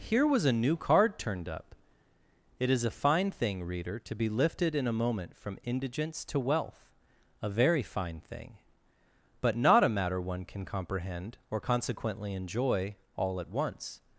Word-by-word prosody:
Here 245 +7 +3
was 275 -7 +4
a 135 -3 +5
new 120 +7 +3
card 205 +5 +5
turned 95 -6 -5
up! - - -9 0.9
It 125 0 +1
is 130 -2 +3
a 115 - +1
fine 170 +8 +3
thing, 100 - -2
reader, 90 +4 -5
to 110 - -9
be 115 +1 0
lifted 155 - +1
in 140 -3 +1
a 120 - +1
moment 115 -6 -2
from 100 -1 -9
indigence 135 +5 -3
to 145 - -1
wealth, 145 +5 -1 0.6
a - - -2
very 125 +9 +4
fine 85 -2 -5
thing; - - -13 0.8
but 120 -3 +2
not 120 - +8
a 110 - +1
matter 90 -2 0
one 90 0 -5
can 95 +1 -9
comprehend, 95 +2 -5
or 110 -1 -3
consequently 110 -4 -2
enjoy, 100 +1 -1 0.2
all 95 -1 -1
at 85 - -8
once. - - -4
115 Hz, 170 wpm, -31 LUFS, 95-135 Hz, 0.9 s, not